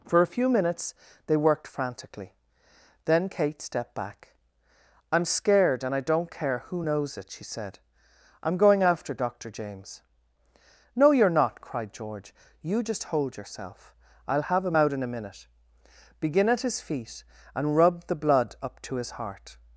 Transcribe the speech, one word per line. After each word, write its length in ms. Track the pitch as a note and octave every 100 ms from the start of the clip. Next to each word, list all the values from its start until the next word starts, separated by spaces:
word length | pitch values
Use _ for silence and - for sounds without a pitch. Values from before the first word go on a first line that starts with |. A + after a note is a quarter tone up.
| -
For 140 | E3+
a 60 | F3
few 220 | - B3+
minutes, 440 | B3 E3+ F3 - - - _ -
they 100 | D#3
worked 300 | D#3 D3 -
frantically. 680 | - B2+ B2 - - F#2 _ _ _ _ _ _ _
Then 240 | - E3 F#3+
Kate 320 | - D3+ D#3
stepped 320 | - B2 A#2+
back. 420 | - G2+ - - _ _ _ _ _ _ _ _
"I'm 140 | E3+
scared, 580 | F3 - - G3+ E3+ B2+
and 100 | B2+
I 60 | C3+
don't 320 | C3 D#3+ E3+
care 280 | - C#3+ B2
who 240 | - F3
knows 360 | D#3+ D3+ C#3+ -
it," 120 | -
she 140 | -
said. 360 | - - G2+ - _ _ _ _ _ _
"I'm 140 | D#3 F3+
going 260 | G#3 G3+
after 320 | F#3 F3 -
Doctor 360 | C3 B2 _ A2+
James." 520 | G#2 G#2 G2 G2 - _ _ _ _ _ _ _ _ _ -
"No, 160 | C#4+
you 140 | C#4 G3
are 100 | D#3+
not!" 240 | A#2+ -
cried 320 | - B2+ G#2+
George. 420 | - G#2+ G#2 - _ _ _
"You 200 | D#3 G#3+
just 300 | A3+ G#3+ -
hold 240 | D#3 C3+ -
yourself. 580 | G2+ - F#2 - - _ _ _ -
I'll 240 | C#3+ D3
have 140 | F3+
him 140 | F#3 D#3+
out 180 | D3+
in 80 | C#3
a 120 | B2
minute. 340 | A#2+ G2+ - - _ _ _ _ - _ _
Begin 280 | D#3 D#3+ G#3
at 140 | A#3+
his 180 | B3 -
feet 440 | - C#3 A2+ - _ - - -
and 200 | D3 D3+
rub 300 | F3 F3 -
the 160 | D#3+
blood 340 | D3+ C3+ A#2 -
up 180 | C3 -
to 140 | - B2+
his 160 | A#2
heart." 460 | - A2 G2 - - _